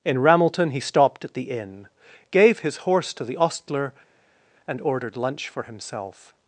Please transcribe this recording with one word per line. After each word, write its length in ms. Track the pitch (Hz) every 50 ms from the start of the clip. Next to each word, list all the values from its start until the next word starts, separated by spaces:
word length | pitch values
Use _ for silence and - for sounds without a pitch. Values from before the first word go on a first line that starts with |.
| _
In 140 | 165 131
Ramelton 540 | 127 131 156 170 170 170 165 - - 175 156
he 80 | 127 135
stopped 440 | - - - 156 143 127 - - -
at 100 | - _
the 180 | 135 127 135
inn, 360 | 131 117 104 98 95 98 101 - _ _ _ - - - _ _
gave 280 | - 185 208 233 214 -
his 180 | - 151 131
horse 360 | - - 185 185 180 156 - -
to 100 | - 131
the 140 | 110 135
ostler, 560 | 170 165 160 - - _ - 147 139 139 131 _ _ _ _ _ _ _ _ _ _ _ _ _ _ _ -
and 120 | 143 127
ordered 340 | - 156 131 127 123 113 -
lunch 320 | 127 120 131 143 147 - -
for 160 | - 135 117
himself. 720 | - 113 104 - - - 110 98 98 - _ - - _ _ _